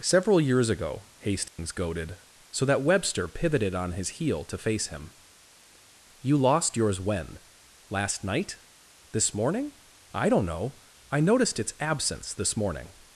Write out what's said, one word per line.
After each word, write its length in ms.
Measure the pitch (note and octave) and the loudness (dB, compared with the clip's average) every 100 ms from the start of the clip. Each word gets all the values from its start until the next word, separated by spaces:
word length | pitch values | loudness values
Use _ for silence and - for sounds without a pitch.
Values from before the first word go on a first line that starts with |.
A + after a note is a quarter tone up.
"Several 400 | - F#3 G3+ F#3 | 4 4 6 4
years 260 | C#3+ B2+ A2+ | 6 4 4
ago," 360 | F2 D#2+ B1+ - - | 0 -2 -6 -12 -6
Hastings 520 | G#2+ G2 - - E2 | -2 -2 -4 -8 -10
goaded, 460 | - E2+ E2 E2 F#2 - - - | -6 -4 -4 -8 -12 -18 -20 -10
so 160 | - | -2
that 160 | C3 B2+ | 2 2
Webster 460 | C#3 F#3 - - F2 | 4 2 2 -4 -6
pivoted 480 | - E3 D3 G2+ | -2 0 2 0
on 160 | F2+ F2+ | -2 -4
his 260 | F2 F2+ - | -4 -6 -4
heel 260 | D#3 E2 | -2 -2
to 120 | C2+ F2+ | -4 -6
face 300 | A2+ G#2+ - | -2 -2 -4
him; 260 | D#2 D2+ - - - - - - - - - - - | -8 -14 -20 -20 -20 -20 -20 -20 -20 -20 -20 -20 -6
"you 160 | B2 D3 | 2 4
lost 380 | C3 D#3 - | 6 4 2
yours 240 | A#2 G#2+ F#2+ | 2 2 2
when? 380 | F#2+ G2+ C2+ - - - - - - | -2 -2 -4 -14 -20 -20 -20 -20 -6
last 320 | G2 G2+ - | -4 -2 -4
night? 340 | G2 A#2+ G3+ - - - - - - | -2 -2 -4 -10 -20 -20 -20 -20 -6
this 200 | A2 - | 0 0
morning?" 380 | G#2 A#2+ G#3+ D4 - - - - | 0 0 0 -4 -10 -20 -20 -10
"I 160 | - D#3+ | -2 2
don't 200 | A3 F2+ | 2 2
know! 300 | E2 A2+ - - - - | -2 -6 -8 -20 -20 -4
I 80 | C#3+ | 2
noticed 400 | D#3+ B3 A#3+ - | 4 4 2 0
its 160 | G#2+ - | -6 -4
absence 540 | D3+ D3 - - - | -4 -2 -2 -6 -10
this 240 | - F#2+ - | -4 -2 0
morning." 360 | G2+ C#2+ B1 - - | -2 -2 -10 -18 -20